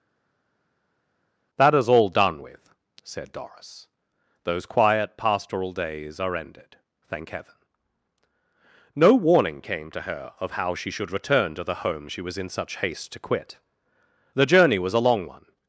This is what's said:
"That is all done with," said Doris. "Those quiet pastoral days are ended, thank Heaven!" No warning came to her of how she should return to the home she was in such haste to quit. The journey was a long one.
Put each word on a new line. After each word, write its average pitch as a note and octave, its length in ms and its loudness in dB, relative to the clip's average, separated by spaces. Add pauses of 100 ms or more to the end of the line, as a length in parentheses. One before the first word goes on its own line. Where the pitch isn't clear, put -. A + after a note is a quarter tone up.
(1600)
"That C#3+ 180 6
is B2 140 2
all A#2 200 8
done E2+ 360 2
with," - 280 -20 (320)
said - 300 -14
Doris. - 560 -16 (560)
"Those F2 220 -4
quiet G#2+ 500 0
pastoral G2 560 -4
days D#2 480 -8
are F#2 160 -4
ended, D#2 400 -14 (320)
thank D#2+ 220 -10
Heaven!" - 240 -14 (1400)
No F3+ 220 8
warning D3 440 2
came D#2 300 -8
to E2 120 -10
her D#2 360 -10
of F#2+ 140 -6
how F2+ 240 -4
she F#2 160 -8
should F#2+ 180 -8
return G2 460 -2
to F2 80 -10
the F2 180 -6
home D#2 260 -6
she - 140 -10
was F2+ 160 -8
in F#2 120 -8
such - 260 -10
haste - 380 -8
to - 60 -16
quit. - 380 -6 (760)
The C3+ 120 4
journey D3+ 320 4
was F#2 160 -2
a A#2 60 4
long A#2 260 2
one. C#2+ 220 -16 (240)